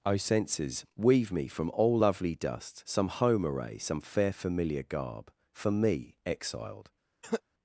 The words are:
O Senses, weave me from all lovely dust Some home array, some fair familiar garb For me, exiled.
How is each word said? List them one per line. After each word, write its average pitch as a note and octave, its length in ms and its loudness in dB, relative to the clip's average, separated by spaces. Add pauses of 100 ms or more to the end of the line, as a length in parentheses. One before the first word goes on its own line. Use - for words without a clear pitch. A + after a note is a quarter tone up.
O G2+ 140 2
Senses, F2+ 640 -2 (120)
weave A#2 360 4
me D#2 160 -2
from D#2+ 240 -4
all A#2 280 4
lovely F#2 380 4
dust - 520 -6
Some F#2+ 220 0
home A2+ 360 2
array, A#1+ 340 -4
some D2+ 220 -4
fair G2 320 0
familiar E2 520 -2
garb A#1+ 480 -6 (200)
For G#2 200 -2
me, G2+ 520 0
exiled. G2+ 680 -8 (760)